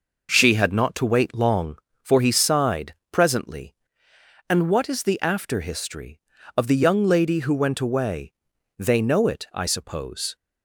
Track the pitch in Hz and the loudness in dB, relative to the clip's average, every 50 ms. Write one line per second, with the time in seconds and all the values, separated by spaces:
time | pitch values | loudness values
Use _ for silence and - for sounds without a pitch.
0 | _ _ _ _ _ - - - - 123 107 107 104 90 95 107 120 135 - - | _ _ _ _ _ -2 2 4 4 4 4 4 2 2 2 0 0 0 -2 -4
1 | 131 110 117 123 131 - - 113 117 117 110 95 82 78 76 _ _ _ _ _ | -2 0 2 2 0 0 -2 0 0 2 2 0 -2 -4 -10 _ _ _ _ _
2 | _ - 131 131 123 123 113 - - - 156 147 143 127 92 78 76 - - _ | _ 2 2 4 4 2 2 2 0 2 2 2 2 0 -2 -4 -6 -12 -16 _
3 | _ _ - - 175 160 127 113 - 58 78 73 65 67 _ _ _ _ _ _ | _ _ 2 2 2 2 2 -2 -6 -8 -14 -14 -14 -16 _ _ _ _ _ _
4 | _ _ _ _ _ _ _ _ _ _ 180 175 170 165 190 233 262 - 277 - | _ _ _ _ _ _ _ _ _ _ 2 2 2 2 0 0 0 -2 -6 -4
5 | - 196 190 - - 165 190 196 - - 135 98 78 90 80 - - - - 78 | -2 -2 -2 -2 -2 -4 -4 -4 -4 -4 -4 -4 -4 -6 -8 -8 -10 -10 -12 -12
6 | 64 65 76 _ _ _ _ _ - - _ - 120 120 139 135 139 165 190 208 | -14 -16 -18 _ _ _ _ _ -20 -6 _ -4 0 0 2 4 4 2 2 2
7 | 208 190 180 170 170 160 170 165 127 135 147 135 143 139 139 - 135 120 123 135 | 2 2 2 2 2 0 -2 -2 0 -2 0 0 0 -2 -2 -2 -4 -2 -2 -2
8 | 131 113 90 76 69 - _ _ _ _ _ _ _ _ _ - 98 110 120 117 | -2 -2 -4 -6 -8 -12 _ _ _ _ _ _ _ _ _ -6 0 2 2 2
9 | 110 117 147 196 233 196 - - - _ - - 90 85 - 78 - - - 78 | 2 2 2 2 2 0 -2 -4 -12 _ -8 -6 -4 -4 -4 -6 -6 -10 -10 -8
10 | 67 64 - - - - - _ _ _ _ _ | -8 -8 -10 -10 -10 -10 -10 _ _ _ _ _